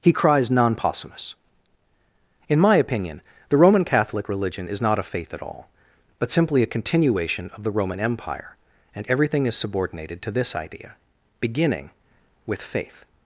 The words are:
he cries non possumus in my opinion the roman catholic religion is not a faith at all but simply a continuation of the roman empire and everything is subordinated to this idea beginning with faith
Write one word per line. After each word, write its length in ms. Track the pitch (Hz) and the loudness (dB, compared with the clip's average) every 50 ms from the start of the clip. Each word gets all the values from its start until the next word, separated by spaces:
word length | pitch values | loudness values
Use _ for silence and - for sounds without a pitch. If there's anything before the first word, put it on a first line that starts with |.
he 120 | - 175 165 | 4 4 2
cries 360 | - - 160 147 139 123 117 | 4 2 4 4 4 2 2
non 260 | 127 123 120 117 113 | 4 4 4 4 2
possumus 600 | - - 82 - - - - - - - - - _ _ _ _ _ _ _ _ _ _ _ _ _ _ _ _ _ _ _ _ _ _ - | 0 0 -2 -2 -2 -12 -12 -12 -12 -12 -12 -14 _ _ _ _ _ _ _ _ _ _ _ _ _ _ _ _ _ _ _ _ _ _ 0
in 100 | 151 151 | 2 4
my 180 | 185 214 208 | 6 6 6
opinion 440 | 170 131 - 131 107 92 82 76 76 _ _ _ _ _ _ | 4 4 2 -2 -4 -4 -6 -8 -12 _ _ _ _ _ _
the 80 | - | 4
roman 280 | 143 165 185 208 196 170 | 6 8 8 8 4 2
catholic 420 | - 139 117 107 - - 104 - | 2 2 2 2 2 -4 -6 -4
religion 400 | - 101 98 98 92 - - 90 | -4 -4 -2 -2 -4 -4 -6 -8
is 140 | 87 101 98 | -6 -4 0
not 160 | 120 107 107 | 2 2 2
a 60 | 101 90 | 0 -2
faith 280 | - - 90 80 - | -4 -6 -8 -6 -8
at 120 | 82 - - | -10 -10 -10
all 260 | - - - - _ _ _ _ _ _ _ _ _ _ | -12 -12 -14 -18 _ _ _ _ _ _ _ _ _ _
but 140 | _ 165 - | _ -4 0
simply 320 | - 170 165 160 151 131 113 | 2 2 2 4 4 2 2
a 100 | - - | 2 0
continuation 760 | 120 - - - 165 160 135 107 92 82 82 - - 87 90 | -6 -4 0 2 2 4 4 2 0 -2 -4 -4 -6 -8 -12
of 120 | - - 104 | -12 -6 -6
the 80 | 110 | -4
roman 280 | 101 107 98 95 90 92 | -2 -2 -2 -2 -2 -2
empire 580 | 107 117 120 110 - 85 69 - - - - _ _ _ _ _ _ _ _ | -2 -2 -2 -4 -6 -8 -8 -8 -10 -18 -20 _ _ _ _ _ _ _ _
and 100 | 104 107 | -12 -2
everything 380 | - 127 131 151 147 - 143 135 | -2 0 2 2 0 2 0 0
is 100 | 120 110 | 0 0
subordinated 640 | - - 104 98 98 92 85 - 82 78 80 85 87 - | -2 -4 -2 -2 -2 -2 -2 -6 -10 -10 -10 -10 -8 -8
to 80 | 110 | -4
this 240 | 104 123 123 - - | -4 -2 -4 -2 -4
idea 400 | 87 78 80 - - - - - _ _ _ _ _ _ _ _ _ | -6 -8 -8 -14 -18 -18 -20 -20 _ _ _ _ _ _ _ _ _
beginning 520 | - 113 117 143 165 151 107 71 71 - _ _ _ _ _ _ _ _ _ _ _ | -6 -4 0 0 0 0 0 -2 -6 -16 _ _ _ _ _ _ _ _ _ _ _
with 160 | - 101 - - | -8 -8 -8 -8
faith 420 | - - 104 - - - - - _ _ _ _ | -6 -6 -6 -6 -6 -14 -20 -20 _ _ _ _